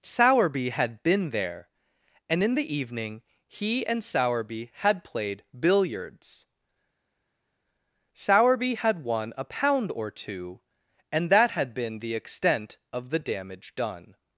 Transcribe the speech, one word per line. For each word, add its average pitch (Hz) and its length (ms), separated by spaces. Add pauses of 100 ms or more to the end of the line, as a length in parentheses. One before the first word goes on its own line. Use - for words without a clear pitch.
Sowerby 185 640
had 117 340
been 180 260
there, 90 400 (580)
and 170 160
in 226 120
the 262 200
evening 117 480 (240)
he 226 400
and 233 160
Sowerby 117 720
had 202 300
played 104 400 (140)
billiards. 135 880 (1700)
Sowerby 240 640
had 208 280
won 113 340
a 135 60
pound 277 480
or 107 180
two, 92 500 (520)
and 160 180
that 226 220
had 131 220
been 113 260
the 113 140
extent 113 640 (140)
of 127 180
the 160 80
damage 95 580
done. 98 400 (220)